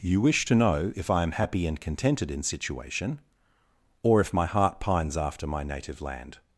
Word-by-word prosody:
You 90 +1 +2
wish 150 +7 +4
to 125 - +4
know 105 -4 +3
if 95 - -4
I 85 -1 +4
am 80 -1 -2
happy 100 -4 -1
and 80 -1 -4
contented 105 - -1
in 70 0 -6
situation, 140 +3 -4 0.8
or 115 -2 +6
if 100 - -2
my 85 -3 +2
heart 95 0 +2
pines 85 -7 -1
after 75 0 -4
my 75 -1 -4
native 70 0 -9
land. 65 -4 -10
90 Hz, 190 wpm, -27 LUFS, 75-105 Hz, 0.8 s, or